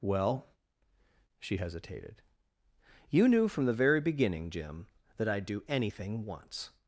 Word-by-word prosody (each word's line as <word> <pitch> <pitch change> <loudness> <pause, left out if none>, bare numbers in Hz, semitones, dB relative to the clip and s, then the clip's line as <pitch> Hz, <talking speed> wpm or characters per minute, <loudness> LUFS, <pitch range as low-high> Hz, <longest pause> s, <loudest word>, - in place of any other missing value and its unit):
"Well" 100 -3 0 0.9
she - - -4
hesitated. 85 -2 -9 0.9
"You 185 - +6
knew 225 -2 +6
from 145 -9 -1
the 120 - +3
very 140 +6 +5
beginning, 110 - 0
Jim, 80 0 -10 0.3
that 110 0 -1
I'd 100 -2 -1
do 105 +2 -6
anything 110 -5 -3
once!" 95 -7 -10
105 Hz, 130 wpm, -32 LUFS, 90-140 Hz, 0.9 s, You